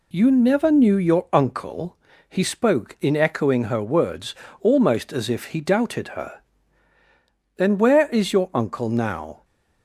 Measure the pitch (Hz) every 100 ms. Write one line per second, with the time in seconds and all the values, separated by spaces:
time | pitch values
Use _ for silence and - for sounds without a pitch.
0 | _ 170 247 262 240 285 320 302 226 196
1 | 170 165 - 165 127 - 80 - 175 _
2 | _ _ _ - 180 - 233 143 - -
3 | 143 147 156 - 143 127 107 117 104 165
4 | 107 80 - - - - 214 285 185 110
5 | - 135 107 113 - 160 151 202 233 -
6 | - - - - _ _ _ _ _ _
7 | _ _ _ _ _ - 190 196 233 294
8 | 285 233 190 196 185 127 107 - 113 117
9 | 110 82 78 - _ _ _ _